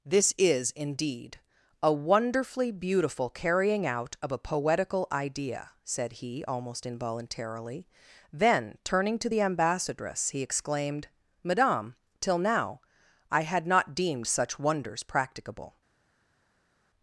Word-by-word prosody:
"This 195 Hz, +7 st, +6 dB
is, 130 Hz, -10 st, +4 dB
indeed, 145 Hz, -2 st, -5 dB, 0.4 s
a 155 Hz, 0 st, +6 dB
wonderfully 240 Hz, -, +2 dB
beautiful 180 Hz, -, 0 dB
carrying 185 Hz, -, +2 dB
out 120 Hz, -1 st, -3 dB
of 150 Hz, -, -6 dB
a 130 Hz, -, -1 dB
poetical 165 Hz, +7 st, 0 dB
idea," 140 Hz, -3 st, -4 dB
said 120 Hz, -2 st, -3 dB
he, 125 Hz, +5 st, -9 dB
almost 125 Hz, -2 st, -6 dB
involuntarily; 120 Hz, +3 st, -7 dB, 0.5 s
then, 155 Hz, -, +3 dB
turning 200 Hz, +5 st, +2 dB
to 235 Hz, -, -1 dB
the 220 Hz, -2 st, +2 dB
ambassadress, 180 Hz, -2 st, +1 dB
he 140 Hz, -3 st, -5 dB
exclaimed, 145 Hz, +2 st, -2 dB, 0.3 s
"Madame, 175 Hz, -, +2 dB, 0.2 s
till 185 Hz, -3 st, +2 dB
now, 215 Hz, +6 st, +1 dB, 0.5 s
I 150 Hz, -, +4 dB
had 170 Hz, +1 st, -1 dB
not 185 Hz, -6 st, +4 dB
deemed 150 Hz, -11 st, -1 dB
such 120 Hz, +4 st, +1 dB
wonders 145 Hz, -7 st, -1 dB
practicable. -, -, -4 dB
150 Hz, 115 wpm, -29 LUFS, 125-185 Hz, 0.5 s, This